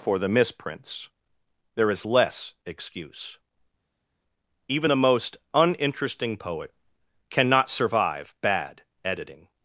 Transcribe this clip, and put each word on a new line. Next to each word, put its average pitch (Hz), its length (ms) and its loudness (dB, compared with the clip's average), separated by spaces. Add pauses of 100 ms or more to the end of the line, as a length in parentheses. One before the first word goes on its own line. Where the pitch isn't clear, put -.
For 98 160 0
the 95 120 -2
misprints - 800 -2 (640)
there 110 160 2
is 98 160 -6
less 113 480 0 (120)
excuse. - 680 -14 (1300)
Even 151 220 0
the 143 100 4
most 131 400 2 (160)
uninteresting 139 840 0
poet 80 320 -8 (580)
cannot 131 400 2
survive 98 720 -2
bad 82 400 -2 (240)
editing. 82 460 -8 (140)